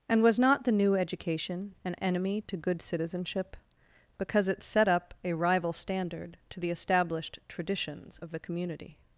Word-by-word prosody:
And 225 Hz, 0 st, +5 dB
was 230 Hz, +1 st, +7 dB
not 265 Hz, +2 st, +6 dB
the 245 Hz, -, +3 dB
new 200 Hz, -2 st, +5 dB
education 180 Hz, +1 st, -3 dB
an 180 Hz, -1 st, -3 dB
enemy 190 Hz, +3 st, 0 dB
to 195 Hz, -, -5 dB
good 170 Hz, +1 st, -2 dB
citizenship, 180 Hz, +3 st, -3 dB, 0.6 s
because 195 Hz, +1 st, +2 dB
it 190 Hz, -, -1 dB
set 215 Hz, -1 st, +4 dB
up 175 Hz, -1 st, +2 dB
a 180 Hz, -1 st, -1 dB
rival 170 Hz, +1 st, +2 dB
standard 175 Hz, -2 st, -4 dB
to -, -, -11 dB
the 175 Hz, -1 st, -2 dB
established 170 Hz, -2 st, 0 dB
traditions 175 Hz, -4 st, -5 dB
of 170 Hz, -1 st, -12 dB
the 160 Hz, -, -6 dB
community? 170 Hz, -2 st, -7 dB
180 Hz, 165 wpm, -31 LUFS, 170-195 Hz, 0.6 s, was